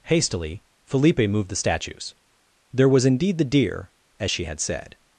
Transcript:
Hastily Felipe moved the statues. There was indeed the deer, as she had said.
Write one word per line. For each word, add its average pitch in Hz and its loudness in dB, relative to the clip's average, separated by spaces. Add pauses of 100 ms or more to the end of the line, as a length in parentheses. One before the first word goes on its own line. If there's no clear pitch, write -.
Hastily 95 -2 (200)
Felipe 135 2
moved 101 0
the 104 -8
statues. - -6 (580)
There 131 4
was 131 4
indeed 147 2
the 160 2
deer, 95 0 (280)
as 98 -4
she - -6
had 78 -10
said. - -8 (220)